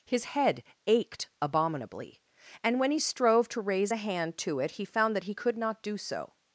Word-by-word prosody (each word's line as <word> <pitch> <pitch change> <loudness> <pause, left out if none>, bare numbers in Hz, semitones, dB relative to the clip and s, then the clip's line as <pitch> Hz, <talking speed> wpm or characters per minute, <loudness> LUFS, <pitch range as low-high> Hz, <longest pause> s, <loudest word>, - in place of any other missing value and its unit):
His 245 -2 0
head 285 +1 +1 0.2
ached 220 0 +2
abominably, 155 0 -2 0.4
and 230 +3 +3
when 265 +2 +3
he 310 - +2
strove 235 -5 +4
to 230 - -4
raise 200 +1 +1
a 230 - +1
hand 175 -7 -3
to 150 -8 -2
it 155 - -1
he 205 - -6
found 220 +2 +2
that 190 - -1
he 210 +2 -6
could 240 +2 -1
not 220 -1 -3
do 210 0 -4
so. 195 - -7
215 Hz, 200 wpm, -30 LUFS, 190-230 Hz, 0.4 s, strove